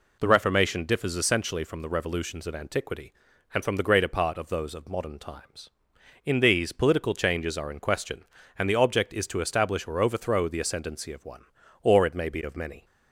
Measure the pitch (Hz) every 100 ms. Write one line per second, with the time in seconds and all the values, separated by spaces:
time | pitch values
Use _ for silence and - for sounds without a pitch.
0 | _ _ 101 104 101 95 95 90 82 117
1 | 95 85 - 113 - 87 80 82 80 85
2 | 82 87 85 82 90 78 76 135 - -
3 | - _ _ _ _ 104 - 98 98 101
4 | 87 - 82 82 80 85 78 82 76 92
5 | 82 73 - 67 - - - _ _ _
6 | - - - 131 123 90 85 - 131 151
7 | - - 95 85 82 78 73 73 - 101
8 | - - _ - - - 98 113 127 110
9 | 101 110 - 92 82 113 101 95 - 82
10 | 117 113 - 104 85 82 78 87 80 78
11 | - 71 - 64 - _ - _ 117 101
12 | 85 87 80 80 76 73 80 - _ _
13 | _